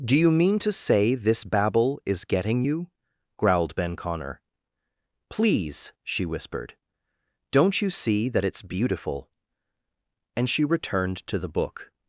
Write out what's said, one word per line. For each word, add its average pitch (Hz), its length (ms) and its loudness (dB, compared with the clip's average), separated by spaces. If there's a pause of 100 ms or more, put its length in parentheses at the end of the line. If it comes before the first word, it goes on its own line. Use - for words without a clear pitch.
"Do 123 140 2
you 165 140 6
mean 175 280 4
to 214 120 0
say 113 420 2
this 113 300 0
babble 110 640 0
is 95 180 -2
getting 110 380 0
you?" 156 280 -2 (460)
growled 90 400 2
Ben 87 220 -2
Connor. 78 440 -8 (880)
"Please!" 120 640 -2 (120)
she - 220 -4
whispered. 73 500 -8 (760)
"Don't 175 300 4
you 202 80 0
see 110 400 0
that 101 160 0
it's - 160 -2
beautiful?" 92 680 -4 (1080)
And 123 100 0
she 151 160 0
returned 95 540 -2 (100)
to 101 100 -2
the 82 120 -4
book. - 420 -4 (160)